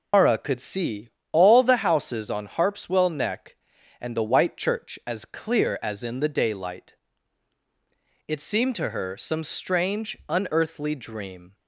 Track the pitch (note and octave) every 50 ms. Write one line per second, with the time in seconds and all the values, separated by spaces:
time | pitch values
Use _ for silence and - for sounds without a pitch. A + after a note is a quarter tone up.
0 | _ _ - G3+ F3 C3 A2+ - - - C3 A#2+ - - - F#3+ F#3 C3+ G#2+ G2+
1 | A#2 _ _ _ _ _ - D#3+ F3+ G3+ A3+ B3+ B3 A#3+ B3+ G#3+ G3 G3 E3 D3
2 | - - B2 A2+ G#2+ A2 A2+ G#2 G#2 G2 - - E3+ G3+ G3+ - - - F3+ F#3+
3 | F#3 F3+ E3 C#3+ B2 G2+ F#2 - _ - _ _ _ _ _ _ _ _ _ _
4 | - B2 A#2 A2+ A2 G#2+ A#2+ C#3 E3+ F3 _ - - D#3+ A#2 - _ - - -
5 | _ - A#2 A2 - _ - - - G#3 A#3+ A#3 D3 A2 G2+ - - G#2+ G#2 G#2
6 | A#2+ A#2 A#2+ C3 C#3+ D#3 C#3 D3 B2 A2+ G#2 F#2+ F#2 F2+ F2+ F#2+ _ - _ _
7 | _ _ _ _ _ _ _ _ _ _ _ _ _ _ _ _ _ _ _ _
8 | _ _ _ _ _ - D#3 C#3+ - - - A3 B3+ C4 A#3 F3+ D3+ A2+ G#2 G#2+
9 | F#2+ F#2 F#2+ - - - D#3+ D#3+ D#3 - - - - - F#3 E3+ F3+ F#3+ G3+ G#3+
10 | A3 - - - - - D3+ F#3 G3+ - - D#3+ E3 D#3 - - D3 D3+ D3+ C3+
11 | - A#2+ A2+ G#2+ G2+ F#2+ F#2 F2+ F2+ F#2 G2+ _ _